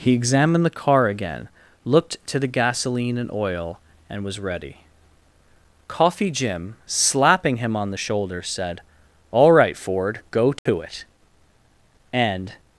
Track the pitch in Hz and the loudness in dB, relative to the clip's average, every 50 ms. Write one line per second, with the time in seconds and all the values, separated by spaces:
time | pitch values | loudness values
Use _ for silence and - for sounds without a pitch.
0 | - 127 127 120 123 120 131 135 147 160 165 170 170 156 - - - 147 139 135 | 4 2 2 2 2 2 2 4 4 4 4 2 2 0 -2 -2 2 4 4 4
1 | 123 104 104 101 98 87 71 60 58 - _ _ - _ _ _ _ 120 131 165 | 4 2 0 -4 -6 -8 -8 -10 -12 -16 _ _ -20 _ _ _ _ 2 2 2
2 | 165 - - - _ - - 139 139 131 123 127 117 123 120 - - 131 123 123 | 2 2 -14 -14 _ -6 -4 -4 -4 -2 0 0 0 0 0 -2 -4 -4 -2 -2
3 | 120 123 120 120 120 - - 104 104 95 90 87 85 82 85 - _ _ _ _ | -2 -2 -4 -4 -6 -6 -4 -4 -2 -2 -2 -4 -6 -8 -10 -14 _ _ _ _
4 | _ _ - 101 98 98 92 101 98 95 90 85 78 69 67 - _ _ _ _ | _ _ -10 -8 -6 -8 -8 -6 -6 -6 -6 -8 -10 -14 -18 -20 _ _ _ _
5 | _ _ _ _ _ _ _ _ _ _ _ _ _ _ _ _ _ - - - | _ _ _ _ _ _ _ _ _ _ _ _ _ _ _ _ _ -16 0 2
6 | 160 180 175 - 214 190 143 123 135 110 92 85 87 98 113 _ _ - - - | 2 2 2 0 -4 -4 -2 -2 -4 -4 -4 -6 -8 -12 -14 _ _ -8 -4 0
7 | - - - 135 135 156 180 - - 151 127 110 123 117 110 107 101 98 98 95 | 0 0 2 4 4 4 4 4 2 -2 -2 0 -2 -2 -2 -2 -2 -4 -6 -6
8 | - - 110 104 101 92 92 90 87 - - - 92 87 87 - - _ _ _ | -4 -4 -2 -2 -2 -4 -6 -8 -8 -8 -6 -6 -6 -6 -6 -10 -14 _ _ _
9 | _ _ _ _ _ _ - 117 139 165 165 156 123 92 - - - - 92 95 | _ _ _ _ _ _ 4 6 6 8 8 8 6 6 2 -6 -6 -4 -2 -2
10 | 92 101 110 - _ _ - 113 117 139 139 - _ - 104 82 80 - - - | -2 -4 -6 -8 _ _ 0 2 2 2 0 0 _ -2 -2 -2 -4 -10 -14 -16
11 | - _ _ _ _ _ _ _ _ _ _ _ _ _ _ _ _ _ _ _ | -18 _ _ _ _ _ _ _ _ _ _ _ _ _ _ _ _ _ _ _
12 | _ _ - 127 120 107 95 92 92 90 - - _ _ _ | _ _ -2 0 0 0 -2 -4 -8 -10 -14 -18 _ _ _